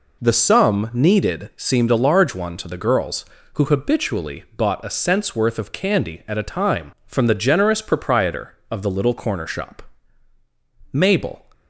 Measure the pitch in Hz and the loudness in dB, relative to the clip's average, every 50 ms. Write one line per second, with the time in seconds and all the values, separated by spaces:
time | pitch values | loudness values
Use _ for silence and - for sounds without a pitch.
0 | _ _ _ _ 120 117 110 - - - 214 240 196 120 101 101 107 113 117 120 | _ _ _ _ 0 2 2 2 2 4 4 6 6 4 2 0 -2 -2 0 2
1 | 135 175 208 202 123 95 85 76 101 - _ - - - 131 123 120 113 117 113 | 4 4 4 4 2 0 -2 -4 -10 -16 _ -10 -4 0 2 2 4 4 2 2
2 | 123 139 165 190 185 135 - 95 87 87 87 90 - 85 90 87 90 110 131 117 | 2 2 4 4 2 2 0 -6 -6 -6 -8 -10 -10 -12 -10 -4 -2 0 0 0
3 | 80 76 - - - - - - - _ - - 143 - 147 131 - - 302 320 | 0 -4 -8 -10 -12 -14 -20 -20 -20 _ -2 -2 2 2 2 0 2 0 0 0
4 | - - 123 98 80 76 71 - - _ - - 113 104 95 - - 104 - - | 0 -4 -4 -4 -4 -6 -10 -12 -16 _ -2 0 0 0 0 -2 -6 -10 -8 -4
5 | - - - 104 - - - 113 110 113 110 - 101 - - - - 196 208 180 | 0 0 0 0 -2 -4 -2 0 0 0 0 -2 -8 -8 -8 -6 -4 0 0 0
6 | - - 80 - - - 107 107 104 - - 180 196 202 135 87 76 71 - _ | 0 -2 -8 -12 -10 -6 -6 -4 -4 -6 -4 -2 0 0 0 -2 -4 -10 -20 _
7 | _ - - 139 123 117 110 98 101 127 151 190 202 214 220 214 - - - - | _ -4 -2 0 2 2 2 2 2 2 2 4 4 2 2 -2 0 -2 -2 -2
8 | - - 127 117 98 87 80 62 53 - _ _ _ _ 117 101 95 104 92 95 | 0 0 2 2 2 0 -2 -6 -10 -12 _ _ _ _ -8 -4 -4 -2 -2 0
9 | 101 120 117 - - 113 101 85 80 80 - - 67 - - - - - - _ | 0 0 0 0 -4 -4 -4 -4 -6 -8 -8 -8 -8 -10 -14 -20 -20 -20 -20 _
10 | _ _ _ _ _ _ _ _ _ _ _ _ _ _ _ _ - - - 139 | _ _ _ _ _ _ _ _ _ _ _ _ _ _ _ _ -18 -6 -2 0
11 | 180 202 202 143 - - 50 - _ _ _ _ _ | 2 2 2 0 0 -6 -10 -14 _ _ _ _ _